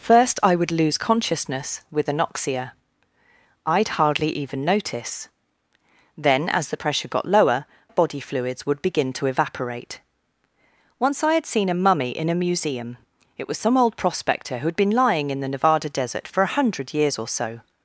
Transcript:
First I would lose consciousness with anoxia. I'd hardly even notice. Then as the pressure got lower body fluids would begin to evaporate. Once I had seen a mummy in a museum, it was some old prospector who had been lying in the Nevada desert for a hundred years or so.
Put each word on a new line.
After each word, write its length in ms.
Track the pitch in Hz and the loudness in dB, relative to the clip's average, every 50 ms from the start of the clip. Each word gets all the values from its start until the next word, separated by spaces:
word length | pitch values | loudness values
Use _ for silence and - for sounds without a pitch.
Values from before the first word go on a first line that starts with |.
First 380 | - - 233 233 254 247 - - | 6 8 6 6 6 4 0 0
I 140 | - 190 180 | 2 2 4
would 160 | 170 170 156 | 2 0 -2
lose 260 | 170 160 160 156 151 | 0 0 0 0 0
consciousness 840 | - - - 226 233 - - 165 151 - - 135 135 143 - - - _ _ | -2 0 0 0 0 2 -2 -4 -4 -4 -6 -8 -8 -8 -10 -12 -12 _ _
with 160 | 151 151 143 | -4 -2 -2
anoxia. 640 | - 147 151 165 - _ - - 147 131 127 127 - _ _ _ _ _ _ _ _ _ _ _ _ _ _ _ _ _ _ _ | 0 0 -2 -2 -2 _ -6 -4 -4 -4 -4 -6 -10 _ _ _ _ _ _ _ _ _ _ _ _ _ _ _ _ _ _ _
I'd 340 | 160 160 190 175 - - - | 2 2 2 2 0 2 2
hardly 280 | 156 151 147 - 156 156 | 2 2 4 0 -2 -2
even 360 | - - 143 131 - 135 139 | -2 -4 -6 -6 -6 -4 0
notice. 600 | 165 196 214 - - - 120 113 - - - - - _ _ _ _ _ _ _ _ _ _ _ _ _ _ _ _ _ | 0 0 0 -2 -4 -8 -8 -8 -8 -10 -10 -14 -16 _ _ _ _ _ _ _ _ _ _ _ _ _ _ _ _ _
Then 320 | - 147 147 131 131 160 - | 0 2 4 4 4 2 0
as 200 | - - 147 - | 0 -2 -2 -2
the 80 | - | -6
pressure 300 | - - 151 143 - - | -2 -2 -2 -2 -2 -6
got 200 | 135 - 131 - | -2 -4 -4 0
lower 400 | - 190 214 190 135 120 135 143 _ _ _ _ | 4 4 4 6 6 2 0 -4 _ _ _ _
body 340 | _ _ - 170 151 - 139 | _ _ 2 2 2 0 -8
fluids 440 | - - 143 131 123 127 127 - - | -8 -4 -4 -4 -2 -4 -6 -4 -2
would 160 | 143 143 143 | -2 -2 0
begin 320 | - 185 - 156 135 131 | 0 0 0 2 0 0
to 140 | 127 - 139 | -2 -2 -2
evaporate. 760 | 135 131 - 151 - - - 131 123 120 123 - _ - - _ _ _ _ _ _ _ _ _ _ _ _ _ _ _ _ _ _ _ _ | 0 2 2 0 0 -2 -6 -6 -6 -6 -10 -12 _ -18 -18 _ _ _ _ _ _ _ _ _ _ _ _ _ _ _ _ _ _ _ _
Once 240 | 240 269 285 - | -2 -2 0 0
I 120 | - 311 320 | 0 2 2
had 100 | 330 320 | 0 -2
seen 240 | - - 226 196 185 | 0 -2 0 0 0
a 60 | 175 | 0
mummy 380 | 180 190 196 185 151 127 123 | 2 4 4 4 4 0 -4
in 180 | - - 160 165 | -4 -2 -2 0
a 120 | 170 175 | 0 0
museum, 540 | 180 175 175 170 - 156 135 120 117 120 120 - _ _ _ _ _ _ _ | 0 0 -2 -2 -2 -4 -4 -4 -8 -10 -12 -14 _ _ _ _ _ _ _
it 120 | - - - | -12 -8 -8
was 100 | - - | -8 -2
some 180 | - 220 254 | 0 2 4
old 220 | 262 247 226 - - | 4 2 2 0 0
prospector 600 | - 180 - - - - 131 - - - 135 117 | -2 -2 -2 -2 -2 -2 -2 -2 -4 -8 -6 -4
who 80 | 131 165 | -4 -4
had 100 | 165 - | 0 2
been 240 | 202 202 214 247 | 2 2 4 2
lying 280 | 262 240 185 156 143 143 | 2 2 2 0 0 -2
in 120 | 135 139 | -2 -2
the 60 | 139 135 | -2 -4
Nevada 420 | 135 131 - 160 160 156 156 147 | -2 2 4 4 4 4 0 -4
desert 360 | - 143 127 120 - - _ | -4 -4 -4 -2 -4 -8 _
for 160 | - - 190 | -2 0 0
a 140 | 190 180 - | 0 2 2
hundred 380 | 285 277 226 185 - 131 - - | 0 0 0 0 -2 -8 -4 0
years 240 | 151 151 143 131 - | 0 0 2 0 -4
or 100 | 113 - | -6 -6
so. 320 | - - 123 110 117 117 _ _ _ _ | -4 -4 -4 -4 -6 -12 _ _ _ _